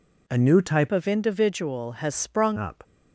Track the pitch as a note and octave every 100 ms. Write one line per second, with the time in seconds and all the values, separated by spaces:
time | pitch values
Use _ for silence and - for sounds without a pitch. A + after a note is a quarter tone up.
0 | _ _ _ B2 B2+ F3+ F#3 D#3 D3 F#3+
1 | G3+ G#3+ G#3+ G3 G#3+ F3 E3 B2+ A#2 A#2+
2 | D3+ - - G#3+ A3 G#3 F#2+ - - _
3 | _